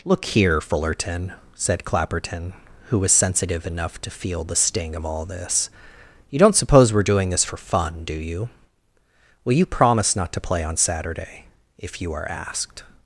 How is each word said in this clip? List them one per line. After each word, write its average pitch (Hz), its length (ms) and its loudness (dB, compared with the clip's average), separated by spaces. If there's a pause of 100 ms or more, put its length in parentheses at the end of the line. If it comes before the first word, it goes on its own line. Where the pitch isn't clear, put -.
"Look 185 220 0
here, 92 340 4
Fullerton," 85 720 -4 (220)
said - 300 -2
Clapperton, 85 680 -4 (340)
who 113 100 0
was 95 140 2
sensitive 90 560 0
enough 85 340 -6
to - 80 -10
feel 87 340 -6
the 85 120 -6
sting 82 400 -2
of 80 100 -8
all 80 220 -6
this, 90 420 -4 (600)
"you 139 80 -4
don't 202 160 8
suppose 127 360 8
we're 104 120 2
doing 95 260 2
this 87 160 2
for - 120 -10
fun, 82 460 -4
do 78 120 -6
you? 82 340 -6 (960)
Will 123 80 2
you 175 140 4
promise 117 480 2
not 90 180 -4
to - 80 -6
play 85 220 -4
on 80 120 -6
Saturday, 82 760 -6 (260)
if - 240 -12
you 85 120 -6
are 78 140 -6
asked?" - 560 -8 (220)